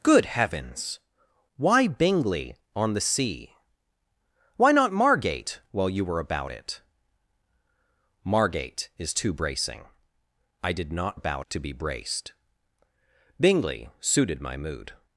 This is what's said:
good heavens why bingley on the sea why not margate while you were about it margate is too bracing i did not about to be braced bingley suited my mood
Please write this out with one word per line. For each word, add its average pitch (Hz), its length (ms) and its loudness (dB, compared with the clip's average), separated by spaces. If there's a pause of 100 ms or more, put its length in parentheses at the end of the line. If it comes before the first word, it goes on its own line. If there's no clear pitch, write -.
good 302 220 8
heavens 76 720 -4 (580)
why 226 300 4
bingley 120 680 2 (200)
on 107 180 2
the 101 80 0
sea 107 520 -2 (1040)
why 254 140 6
not 269 200 4
margate 190 720 0 (100)
while 95 180 0
you 95 140 0
were 87 160 -2
about 73 320 -4
it - 320 -12 (1400)
margate 92 760 -2
is 82 160 -6
too 101 200 -2
bracing 67 520 -6 (800)
i 90 80 -2
did 82 220 -4
not 90 260 -4
about 69 360 -6
to 82 100 -6
be 71 140 -8
braced 67 600 -8 (1040)
bingley 101 500 2 (100)
suited 85 420 0
my 65 140 -8
mood 71 380 -10 (220)